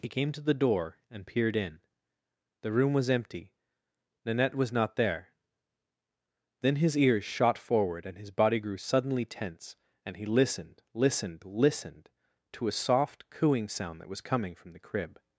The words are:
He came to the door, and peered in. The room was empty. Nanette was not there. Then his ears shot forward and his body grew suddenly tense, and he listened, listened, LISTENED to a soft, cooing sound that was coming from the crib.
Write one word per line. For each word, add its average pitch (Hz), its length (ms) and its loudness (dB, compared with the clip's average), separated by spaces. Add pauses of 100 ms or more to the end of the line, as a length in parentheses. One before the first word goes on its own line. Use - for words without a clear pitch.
He 123 80 -8
came 139 220 0
to 147 100 -10
the 147 140 2
door, 101 420 2 (120)
and 104 160 -12
peered 113 320 0
in. 85 240 -4 (800)
The 107 100 -6
room 135 220 2
was 131 160 2
empty. 110 440 -2 (680)
Nanette 123 320 0
was 127 160 0
not 117 240 0
there. 95 380 -2 (1300)
Then 139 140 2
his 151 200 2
ears 127 280 4
shot - 340 2
forward 92 480 0
and 92 120 -12
his 101 140 -14
body 110 280 4
grew 104 180 -6
suddenly 131 480 0
tense, - 500 -10 (300)
and 95 100 -10
he 104 100 -10
listened, 107 560 0 (120)
listened, 110 500 -2
LISTENED 101 680 -2 (420)
to 117 160 -4
a 101 40 0
soft, - 580 -2
cooing 127 380 0
sound 82 320 -8
that - 100 -18
was 95 120 -10
coming 101 340 -4
from - 160 -20
the 85 80 -20
crib. 95 400 -6 (180)